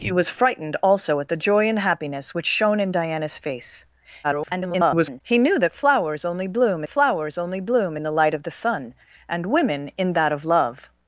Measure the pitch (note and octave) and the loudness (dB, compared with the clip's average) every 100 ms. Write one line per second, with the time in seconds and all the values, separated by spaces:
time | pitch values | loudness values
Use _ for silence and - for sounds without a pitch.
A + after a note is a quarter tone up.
0 | G3+ F3+ E3+ - B3+ - D#3 D3 F#3+ G3 | 0 0 0 2 0 0 -6 0 2 4
1 | - D3 C#3+ E3 G3+ G#3 A3 A3 G3 E3+ | 2 0 -2 -2 2 4 2 0 0 -2
2 | D3 C#3 - E3+ - - G#3+ G#3 G3 F3+ | -4 -6 -6 -4 -2 0 2 2 0 -2
3 | E3 D#3+ D#3 - D#3 B2+ - - - _ | -2 -4 -4 -4 -6 -6 -4 -6 -6 _
4 | _ - D3 D3 D#3 F#3 F#3 F3+ E3 D#3+ | _ -6 -2 -2 -4 -6 -2 2 2 4
5 | D#3+ B2+ - A#3+ C4+ F#4 E3+ - C#4+ C4 | 0 -4 -2 2 2 2 0 2 2 2
6 | D#3+ D3+ F3 F3 F#3+ G#3 A#3+ E3+ D3+ C#4 | 0 -4 -4 -4 -4 0 0 0 -4 0
7 | C#4+ F3+ D3+ D#3+ F3 F#3+ F#3+ B3 F#3 D3+ | 2 2 -4 -6 -6 -6 0 0 0 -4
8 | D#3 D#3 D#3 D3+ E3 - A3+ F#3 A#2+ - | -2 2 2 2 -6 -4 -2 -4 -8 -16
9 | _ - - F3 F3 D4+ C4 C#3+ C#3+ - | _ -20 -8 -6 0 0 2 -2 -6 -2
10 | F#3 E3 D#3 D3 D#3 E3+ B2+ B2+ - _ | 0 2 2 0 2 2 2 -4 -20 _